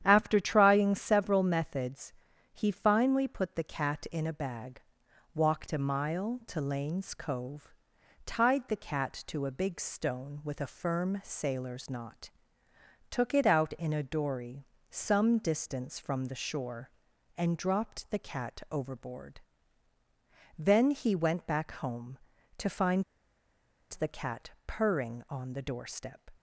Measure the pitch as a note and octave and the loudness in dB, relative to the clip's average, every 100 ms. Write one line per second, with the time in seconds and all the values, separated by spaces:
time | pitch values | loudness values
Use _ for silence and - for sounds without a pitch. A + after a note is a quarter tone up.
0 | F#3+ G#3 - G#3 - G#3+ G3 G3+ G3+ G3 | 8 6 6 2 4 8 8 8 4 0
1 | - G#3 G3 G3 F#3+ E3 D#3+ C#3 B2+ C#3 | 4 2 4 2 4 2 0 -2 -4 -6
2 | - - _ _ _ - G#3 - G#3+ G#3+ | -18 -20 _ _ _ 0 0 4 4 4
3 | C4 C4+ C4+ - F#3+ - D#3+ - D3 D3 | 4 2 0 -2 -2 -2 -6 -2 -2 -2
4 | - E3 D#3+ D#3 C#3 A#2 B2 B2+ _ _ | -6 -4 -4 -4 -6 -6 -10 -14 _ _
5 | _ _ _ D#3 D#3 D#3 - D3+ C#3 C#3 | _ _ _ 2 2 2 -2 -2 0 0
6 | D3+ E3+ G#3 B3 - E3 C#3 C#3 C#3+ F3+ | 0 -2 -4 -6 -6 -4 -2 -2 -2 -4
7 | - - - B2+ B2 D3 - _ _ _ | -6 -8 -6 -4 -6 -12 -16 _ _ _
8 | _ _ - - A#3+ C4+ - G#3+ - C#3+ | _ _ -10 2 4 2 -2 -6 -4 -4
9 | C3+ - - D3+ C#3 C3+ F#3 E3+ - - | -4 -6 -8 -4 -4 -2 -4 -4 -10 -4
10 | D#3 B2+ C#3 D3 D3 C#3+ C#3+ - F3 E3+ | -4 -4 -8 -8 -8 -6 -6 -4 -2 0
11 | F3+ G3 - - C#3+ C3 B2+ B2 - B2+ | 0 -2 -6 -4 -2 -2 -4 -8 -8 -8
12 | A#2 - - _ _ _ _ _ - _ | -8 -14 -20 _ _ _ _ _ -20 _
13 | _ - A#3+ C#4+ A3+ D#3+ D#3 - D#3+ D3+ | _ 0 2 4 6 4 2 -2 -2 -2
14 | C#3 D#3 D3 C3 A#2+ C#3 - _ _ - | -2 -2 -2 -4 -6 -12 -16 _ _ -12
15 | - G3+ A3 A#3 F3 D#3 - C3 C3 - | 0 2 4 2 0 -2 -4 -8 -8 -10
16 | - C3+ C3 C3 - D3 B2 A#2+ C3 _ | -4 -4 -2 -6 -6 -4 -6 -8 -12 _
17 | _ _ _ - E3+ E3+ F#3 G3 A3+ - | _ _ _ -2 0 0 0 0 -2 -10
18 | - G#3 - C#3+ A#2 - - D3+ C3 B2+ | -6 -6 -6 -8 -8 -10 -6 -6 -6 -10
19 | B2+ B2+ C#3+ - - _ _ _ _ _ | -10 -12 -14 -18 -20 _ _ _ _ _
20 | _ _ _ _ - - D#3 G#3 C4+ C#4+ | _ _ _ _ -20 -2 4 6 6 2
21 | A#3 F#3 D#3+ E3+ - D#3 D#3+ - C3 A#2+ | 0 2 2 0 -2 -4 -4 -6 -6 -6
22 | A#2+ C3+ - _ _ - G3+ - F#3 F#3 | -10 -16 -20 _ _ -6 -6 0 2 2
23 | F#3 _ _ _ _ _ _ _ _ - | 0 _ _ _ _ _ _ _ _ -6
24 | D3+ - C3+ A#2 - - - - A3 E3 | -6 -4 -6 -6 -12 -14 -12 0 2 2
25 | A#2 A#2+ - C#3 B2+ B2+ C3+ B2 A#2+ - | -2 -8 -8 -8 -6 -6 -6 -6 -8 -12
26 | A#2+ - - - | -12 -14 -20 -20